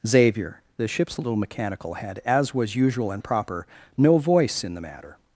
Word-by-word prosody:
Xavier, 115 - +4 0.2
the 115 - -2
ship's 170 +10 -2
little 115 -2 -3
mechanical, 100 -4 -5
had 100 -2 -10
as 135 +2 +2
was 115 -4 -2
usual 125 -5 +1
and 100 +2 -9
proper 90 -4 -4 0.3
no 155 +5 +7
voice 165 -3 +2
in 95 -3 -7
the 85 - -10
matter. 75 -4 -15
115 Hz, 180 wpm, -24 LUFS, 100-130 Hz, 0.3 s, no